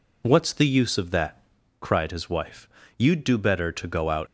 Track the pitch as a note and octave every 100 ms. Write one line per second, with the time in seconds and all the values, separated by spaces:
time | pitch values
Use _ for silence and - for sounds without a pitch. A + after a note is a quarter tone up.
0 | _ _ A#2 D#3+ - - D3+ C3 A#2 -
1 | F2 F2 D2+ - _ _ _ _ - F#2
2 | D#2+ E2 - E2+ D2+ - - - - -
3 | B2+ F3 C3+ A#2+ G2+ F2+ E2+ - F2 E2+
4 | D#2+ D#2 -